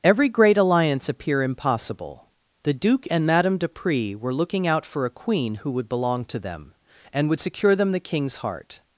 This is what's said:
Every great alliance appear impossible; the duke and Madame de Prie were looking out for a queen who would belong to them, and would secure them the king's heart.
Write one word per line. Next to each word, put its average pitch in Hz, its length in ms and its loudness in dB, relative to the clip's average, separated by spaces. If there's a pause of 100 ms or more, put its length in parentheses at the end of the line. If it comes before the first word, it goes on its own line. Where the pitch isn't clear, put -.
Every 214 260 4
great 214 280 6
alliance 170 520 2
appear 139 340 -2
impossible; 117 800 -4 (380)
the 147 100 0
duke 220 380 0
and 165 120 2
Madame 175 360 2
de 170 80 -2
Prie 117 480 -2
were 120 180 -4
looking 175 320 -2
out 160 180 0
for 139 220 -6
a 123 60 -4
queen 135 440 -4
who 123 160 -8
would 123 160 -4
belong 123 380 -2
to - 140 -8
them, 85 340 -12 (400)
and 147 160 0
would 156 100 0
secure 196 380 0
them 196 160 0
the 185 80 -2
king's 143 380 -4
heart. - 440 -10 (160)